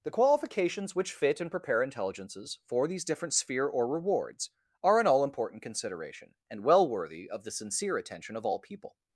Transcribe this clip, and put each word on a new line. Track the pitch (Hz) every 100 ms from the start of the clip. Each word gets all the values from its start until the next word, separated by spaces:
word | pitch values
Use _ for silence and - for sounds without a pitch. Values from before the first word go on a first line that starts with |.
The | 156
qualifications | - 262 294 - - 175 - 196
which | 180 180
fit | - 143 151
and | 170
prepare | 180 147 117
intelligences, | 131 123 98 95 95 98 110 -
for | _ 123 151
these | 185
different | 165 151 170
sphere | - - 127 143
or | 127 120
rewards, | 160 180 160 67 - - _ _ _
are | 185 220
an |
all | 208 135
important | 139 - 107 110
consideration, | 123 - 110 87 76 - - _ _
and | 110
well | 110 180 165
worthy | 104 80 80 95
of | 104
the | 101
sincere | - 107 - 202 143
attention | - 87 -
of | 110
all | 107 202
people. | - 202 - _ _